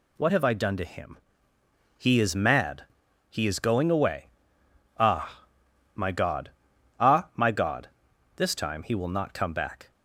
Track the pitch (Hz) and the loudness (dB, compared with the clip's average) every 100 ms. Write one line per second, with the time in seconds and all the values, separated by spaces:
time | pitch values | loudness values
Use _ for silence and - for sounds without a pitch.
0 | _ - 151 190 135 107 104 95 85 - | _ -2 0 2 2 0 -2 -2 -6 -10
1 | 78 - _ _ _ _ _ _ _ _ | -16 -20 _ _ _ _ _ _ _ _
2 | 127 123 104 92 107 139 78 67 - _ | 2 2 2 2 2 2 0 -8 -20 _
3 | _ _ _ - 107 92 117 117 165 160 | _ _ _ -2 -2 0 0 0 2 2
4 | 123 69 - _ _ _ _ _ _ - | 0 -2 -14 _ _ _ _ _ _ 2
5 | 110 85 - - _ _ _ _ _ - | 2 2 -4 -16 _ _ _ _ _ -6
6 | 95 90 90 71 - _ _ _ _ _ | -4 0 -2 -2 -8 _ _ _ _ _
7 | 123 156 - - 117 107 82 64 - _ | 4 4 0 0 0 2 -2 -4 -14 _
8 | _ _ _ - 180 - 76 76 - 110 | _ _ _ -6 -4 -2 -6 -6 -4 -4
9 | 87 95 98 - 90 82 71 - - _ | -2 -4 -6 -4 -4 -2 -6 -10 -20 _